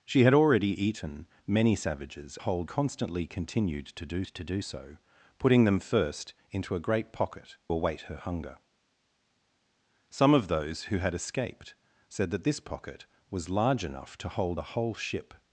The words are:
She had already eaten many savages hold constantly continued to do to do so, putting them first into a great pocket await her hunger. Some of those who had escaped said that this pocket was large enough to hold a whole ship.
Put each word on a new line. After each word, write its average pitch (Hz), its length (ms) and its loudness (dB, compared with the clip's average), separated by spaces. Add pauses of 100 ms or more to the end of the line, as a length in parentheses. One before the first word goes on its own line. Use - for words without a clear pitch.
She 131 180 6
had 127 100 8
already 135 360 6
eaten 85 580 -4 (200)
many 110 280 4
savages 71 640 -8
hold 87 320 -2
constantly 90 600 -4
continued 82 600 -4
to - 180 -14
do 87 200 -4
to - 180 -14
do 92 200 -4
so, 69 360 -12 (420)
putting 123 260 6
them 98 140 6
first 85 540 0 (180)
into 95 240 -4
a 90 40 -2
great 110 340 -2
pocket - 440 -6 (140)
await 82 320 0
her 82 140 -10
hunger. 76 420 -8 (1500)
Some 139 240 6
of 104 140 2
those 80 360 -2
who 98 140 -2
had 87 160 0
escaped - 600 -6 (340)
said 92 220 -2
that 95 120 -4
this 147 180 -2
pocket - 460 -12 (240)
was 90 180 -6
large 107 360 0
enough 67 340 -10
to 85 100 -8
hold 87 320 -2
a 82 40 -6
whole 117 320 -6
ship. - 400 -10 (180)